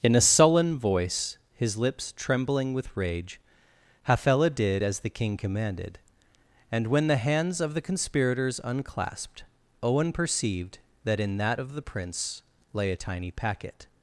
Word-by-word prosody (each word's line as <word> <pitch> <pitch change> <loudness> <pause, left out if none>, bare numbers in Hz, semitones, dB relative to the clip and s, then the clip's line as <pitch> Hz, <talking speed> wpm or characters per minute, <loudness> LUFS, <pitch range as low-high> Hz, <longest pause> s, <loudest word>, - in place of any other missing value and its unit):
In 120 0 +6
a 120 - +8
sullen 165 +2 +8
voice, 90 -7 0 0.2
his 110 -3 -2
lips 125 +3 -2
trembling 130 0 0
with 130 -5 -6
rage, 90 -1 -4 0.7
Hafela 135 +5 +5
did 105 -8 0
as 100 0 -1
the 115 - -4
king 110 -3 -3
commanded; 100 -2 -5 0.7
and 115 0 -1
when 150 +5 +3
the 150 - +5
hands 155 +8 0
of 155 -3 -2
the 165 - -2
conspirators 130 -7 0
unclasped, 125 +2 -6 0.4
Owen 145 +8 +2
perceived 105 - -2 0.3
that 110 -1 0
in 100 -2 -2
that 110 +4 0
of 135 +2 -8
the 150 - -7
prince 90 -8 -6 0.3
lay 100 -2 -1
a 90 - -3
tiny 90 -1 -7
packet. 90 - -7
120 Hz, 150 wpm, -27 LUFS, 100-140 Hz, 0.7 s, a